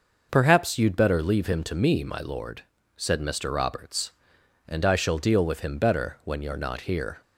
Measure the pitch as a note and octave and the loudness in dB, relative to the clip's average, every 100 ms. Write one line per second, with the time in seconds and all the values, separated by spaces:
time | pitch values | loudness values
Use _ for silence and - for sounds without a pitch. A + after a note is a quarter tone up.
0 | _ _ _ C3+ C3 E3+ - - A2 F#2+ | _ _ _ 4 6 6 4 2 2 4
1 | G#2+ E2+ D#2+ G#2+ F#2+ E2 E2 D#2+ C#3 C3 | 4 4 2 0 0 -2 -2 0 2 2
2 | C#2+ - - C2 A#1 - _ _ _ - | -2 -8 -8 -8 -10 -14 _ _ _ -10
3 | - E2 D2 - C#2 C#2+ C2 - - - | -2 -2 -2 -4 -4 -2 -2 -4 -8 -8
4 | - _ _ _ _ _ - D#2+ F#2+ F#2 | -8 _ _ _ _ _ -8 0 2 2
5 | - D#2+ A2+ A2 E2 D2 D2+ C#2+ A#2 E2 | 0 0 2 2 2 -4 -6 0 0 0
6 | A1+ - - C#2+ C#2+ D2 C2+ B1 - F2 | -4 -10 -8 -6 -6 -6 -6 -8 -4 -4
7 | A1+ - _ | -4 -10 _